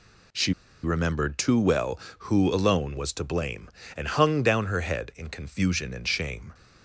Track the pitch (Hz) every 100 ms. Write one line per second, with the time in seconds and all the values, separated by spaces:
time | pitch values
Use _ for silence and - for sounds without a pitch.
0 | _ - _ - - 90 - - 82 82
1 | 82 76 73 71 - 117 95 73 62 64
2 | - - - 104 92 92 101 90 71 69
3 | 71 - 73 85 73 53 - - - -
4 | 73 - 156 151 113 110 101 92 82 62
5 | - - 80 - 73 - 95 87 65 62
6 | 60 - 76 57 58 - - -